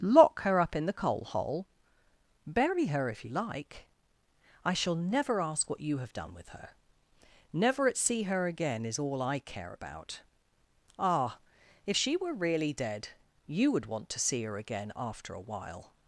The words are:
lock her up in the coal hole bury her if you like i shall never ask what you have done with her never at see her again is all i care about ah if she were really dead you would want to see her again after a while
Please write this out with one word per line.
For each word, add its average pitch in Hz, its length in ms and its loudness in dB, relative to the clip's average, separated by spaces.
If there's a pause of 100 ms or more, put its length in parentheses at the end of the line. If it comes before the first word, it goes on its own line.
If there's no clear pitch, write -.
lock 262 380 8
her 190 180 4
up 170 160 2
in 156 120 0
the - 60 -2
coal - 320 -2
hole 143 420 -2 (800)
bury 302 400 2
her 143 200 0
if 110 160 -6
you 113 60 -12
like 156 560 -8 (800)
i 180 80 2
shall 175 220 0
never 208 440 0
ask 156 300 0
what - 100 -4
you 147 200 -2
have 123 120 -8
done 80 220 -10
with 85 160 -18
her - 260 -18 (800)
never 262 340 4
at 240 100 2
see 233 260 2
her 185 240 0
again 156 360 -2
is 113 140 -4
all 139 240 -2
i 131 160 0
care 90 360 -10
about 78 480 -12 (760)
ah 160 400 0 (480)
if 202 120 0
she 277 200 2
were 359 180 -2
really 165 400 2
dead 107 360 -4 (360)
you 240 280 2
would 123 140 0
want 110 240 -6
to - 100 -6
see 120 220 0
her 107 140 -4
again 104 380 -6
after 110 380 -8
a 95 80 -10
while 92 520 -10 (140)